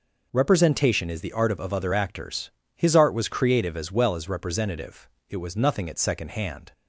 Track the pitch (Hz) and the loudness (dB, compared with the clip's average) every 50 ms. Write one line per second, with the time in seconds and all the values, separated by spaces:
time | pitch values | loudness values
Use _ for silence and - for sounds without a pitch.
0 | _ _ _ _ _ _ - 123 135 - 190 160 175 160 143 - 147 127 107 - | _ _ _ _ _ _ 0 0 4 4 6 6 6 4 4 4 2 2 2 2
1 | 90 85 85 82 101 - - 113 113 110 104 - 95 92 101 95 92 90 92 104 | -2 -4 -6 -4 -6 -6 -2 0 0 0 0 -2 -4 -4 -2 -2 0 0 0 0
2 | 101 98 _ - - - - - - - _ _ _ _ _ _ - 170 151 165 | -2 -2 _ -12 -12 -10 -10 -10 -10 -12 _ _ _ _ _ _ 0 4 6 6
3 | 156 131 90 117 107 - - - 131 123 127 123 98 87 80 82 78 82 95 113 | 6 6 2 -2 -4 -4 -2 0 2 2 2 2 0 -2 -4 -6 -8 -2 0 2
4 | 123 110 90 85 80 85 95 87 - 90 82 104 110 101 85 76 64 - - - | 2 2 0 -2 -4 -6 -6 -4 -4 -4 -2 -2 -2 -2 -4 -6 -8 -12 -14 -20
5 | - _ _ _ _ _ 104 92 85 87 85 104 123 143 - - 90 80 - - | -20 _ _ _ _ _ -8 -8 -6 -6 -2 0 0 0 0 -2 -6 -6 -6 -4
6 | - 104 87 - 80 73 - 110 107 85 71 71 - - _ _ _ | -4 -4 -4 -4 -8 -8 -6 -6 -6 -6 -8 -10 -16 -20 _ _ _